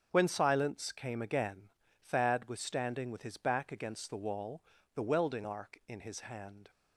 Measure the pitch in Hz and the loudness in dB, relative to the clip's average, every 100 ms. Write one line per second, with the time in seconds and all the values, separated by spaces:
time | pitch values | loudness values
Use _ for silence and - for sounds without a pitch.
0 | _ 180 180 - 143 139 143 - - - | _ 4 4 4 6 6 2 -2 -10 -6
1 | 131 117 110 143 104 98 101 _ _ _ | -6 -4 0 2 0 -2 -18 _ _ _
2 | - 139 123 123 117 117 - 139 123 120 | 0 4 6 4 0 -8 -4 -2 -2 -2
3 | 123 107 117 - 143 127 - 127 113 110 | -6 -6 -8 -4 0 0 -2 -8 -8 -8
4 | - 107 104 101 104 151 _ _ _ - | -8 -6 -4 -4 -6 -10 _ _ _ -4
5 | 110 156 165 127 104 104 101 - - 110 | 2 2 2 -2 -6 -8 -10 -18 -12 -10
6 | 110 98 - 113 101 101 101 _ _ | -10 -10 -10 -10 -10 -14 -20 _ _